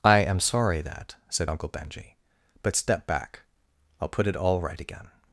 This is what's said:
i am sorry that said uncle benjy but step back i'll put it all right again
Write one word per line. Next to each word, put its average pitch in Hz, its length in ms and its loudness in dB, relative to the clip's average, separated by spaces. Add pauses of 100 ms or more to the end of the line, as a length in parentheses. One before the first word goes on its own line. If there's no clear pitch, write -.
i 104 160 10
am 95 200 2
sorry 98 420 0
that - 340 -12 (140)
said 78 220 -2
uncle 80 200 -4
benjy - 480 -12 (460)
but 98 140 0
step - 300 0
back - 340 -4 (600)
i'll 82 80 -4
put - 180 0
it 95 100 -2
all 90 240 2
right 78 200 -6
again - 280 -14 (240)